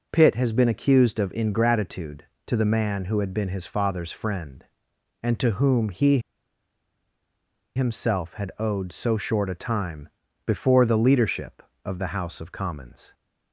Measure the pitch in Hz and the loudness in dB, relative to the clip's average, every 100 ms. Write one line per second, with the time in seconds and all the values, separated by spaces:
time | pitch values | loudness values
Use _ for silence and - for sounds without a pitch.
0 | _ - 151 110 123 110 120 110 - 135 | _ 4 4 4 0 2 2 2 4 6
1 | 120 - 98 - 110 101 117 113 98 - | 4 2 -4 -2 -2 2 2 2 -2 -6
2 | 78 73 - _ - 110 107 113 107 101 | -8 -10 -18 _ -4 0 2 2 0 -2
3 | 92 107 98 98 98 95 - 104 101 90 | -2 -2 -2 -2 -4 -4 -4 -2 -2 -2
4 | 85 - 110 98 76 65 - _ _ _ | -8 -6 -4 -4 -6 -14 -20 _ _ _
5 | _ _ 120 113 123 98 139 127 110 90 | _ _ -4 0 0 2 2 2 0 0
6 | 143 135 - _ _ _ _ _ _ _ | 2 2 -2 _ _ _ _ _ _ _
7 | _ _ _ _ _ _ _ 127 127 - | _ _ _ _ _ _ _ -2 -2 0
8 | 117 95 87 - 98 - 110 101 92 - | 0 0 -4 -6 -8 -4 -2 -2 -4 -4
9 | 120 110 - 107 95 90 - 110 90 78 | -2 -2 0 0 0 -4 -4 -2 -4 -8
10 | 73 _ _ _ - 104 135 127 117 110 | -14 _ _ _ -4 0 4 4 6 4
11 | 120 135 110 - 69 _ _ _ 98 92 | 4 4 2 -2 -10 _ _ _ -8 -6
12 | 92 95 87 - 85 - 95 73 62 57 | -4 -4 -6 -8 -12 -6 -6 -6 -12 -18
13 | - _ _ _ _ | -20 _ _ _ _